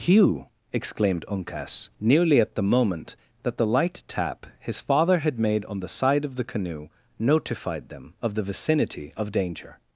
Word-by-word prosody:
"Hugh!" 180 - +5 0.3
exclaimed 95 -6 0
Uncas, 95 -3 -3
nearly 145 +7 +5
at - - -2
the 105 - -1
moment 100 -6 +1 0.3
that - - -3
the 115 - +2
light 165 +11 +1
tap - - -3
his - - -4
father 165 +6 +4
had 150 -5 -1
made 105 -2 +1
on 100 -2 -6
the 90 - -6
side 140 +3 +4
of 135 -3 -8
the 125 - -1
canoe 90 - -6 0.3
notified 145 +7 0
them - - -15
of 115 -3 -2
the 110 - -1
vicinity 100 - 0
of 105 -1 -4
danger. 90 -5 -4
110 Hz, 170 wpm, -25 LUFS, 100-145 Hz, 0.3 s, Hugh